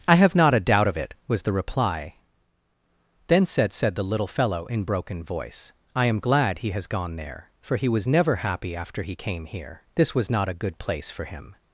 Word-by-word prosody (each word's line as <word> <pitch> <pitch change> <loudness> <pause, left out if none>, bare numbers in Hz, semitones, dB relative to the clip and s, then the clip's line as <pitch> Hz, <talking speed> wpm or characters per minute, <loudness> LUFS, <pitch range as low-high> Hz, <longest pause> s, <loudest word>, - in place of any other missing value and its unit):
"I 170 - +10
have 190 0 +7
not 155 -6 +7
a - - +5
doubt 100 +2 +4
of 100 - -1
it," - - -6
was - - 0
the 105 - -1
reply. 95 -1 -2 1.1
"Then," 180 +3 +6
said 105 - +2
said 110 0 0
the 100 - -3
little 105 +2 -1
fellow 95 -5 -1
in 115 -4 -3
broken 90 -3 -4
voice, 80 - -7 0.2
"I 125 -1 +3
am 110 -3 +1
glad 135 +3 +2
he 110 -4 -4
has 95 -4 -4
gone 90 -6 -5
there, 75 -4 -12
for - - -2
he 130 - -1
was 115 -1 0
never 155 +2 +4
happy 90 -1 -4
after 85 0 -7
he - - -8
came 85 -2 -6
here. 80 - -12
This 165 - +4
was 125 -7 0
not 100 -5 +1
a 95 - -3
good 85 -2 -6
place - - -4
for - - -8
him!" - - -14
105 Hz, 220 wpm, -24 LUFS, 90-130 Hz, 1.1 s, I